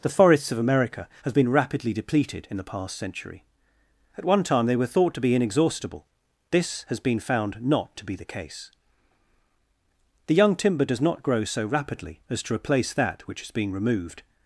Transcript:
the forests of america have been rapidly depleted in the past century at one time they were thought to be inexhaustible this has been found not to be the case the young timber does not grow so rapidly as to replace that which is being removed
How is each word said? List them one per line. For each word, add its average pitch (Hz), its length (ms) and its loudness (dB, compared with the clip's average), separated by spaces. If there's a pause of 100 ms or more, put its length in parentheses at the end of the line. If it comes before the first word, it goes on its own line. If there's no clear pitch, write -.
the 139 80 -2
forests 170 420 6
of 123 60 -4
america 117 500 0 (160)
have 123 120 -4
been 131 140 4
rapidly 127 440 0
depleted 107 580 -2
in 98 60 -6
the 95 60 -6
past 95 340 -10
century - 480 -12 (720)
at - 80 -12
one 185 180 4
time 117 240 2
they 123 100 2
were 123 100 0
thought 180 280 2
to 131 60 -6
be 123 140 2
inexhaustible 120 720 0 (460)
this - 380 -2
has 117 120 -4
been 117 180 0
found 104 420 -2
not 123 360 0
to - 80 -16
be 98 100 -6
the 104 100 -12
case - 460 -14 (1600)
the 156 80 2
young 202 200 6
timber 165 300 2
does 123 160 0
not 160 220 2
grow 113 220 0
so 110 200 -4
rapidly 110 640 -6
as 123 140 -4
to 117 120 -4
replace 131 380 -2
that 107 340 -4
which - 160 -12
is - 80 -16
being 104 200 -4
removed 98 520 -4 (220)